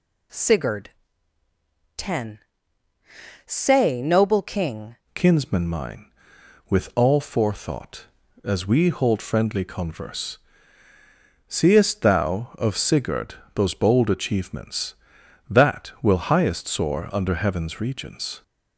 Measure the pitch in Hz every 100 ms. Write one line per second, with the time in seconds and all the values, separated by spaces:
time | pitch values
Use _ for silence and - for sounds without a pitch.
0 | _ _ _ - - 208 139 104 - _
1 | _ _ _ _ _ _ _ _ _ -
2 | - 165 113 107 _ _ _ _ _ _
3 | _ - - - _ - - 269 196 123
4 | 139 175 196 208 - 202 160 107 107 117
5 | _ - 175 165 131 90 85 82 62 52
6 | - _ _ - - _ _ 95 - -
7 | 127 147 - - 104 101 - 65 - -
8 | - _ _ _ - 95 92 127 180 -
9 | 123 107 - 113 113 104 92 - 85 78
10 | 64 - - - _ _ _ _ _ -
11 | _ _ _ _ _ - 165 214 202 -
12 | 110 92 76 95 117 - 110 - - 156
13 | 127 65 57 - - - 98 - 98 123
14 | 110 92 - 98 - - - - - -
15 | _ _ _ _ - 107 143 - - -
16 | 113 90 - 160 135 82 - - 80 71
17 | - 101 92 82 104 92 82 - 117 135
18 | 58 - - - _ _ _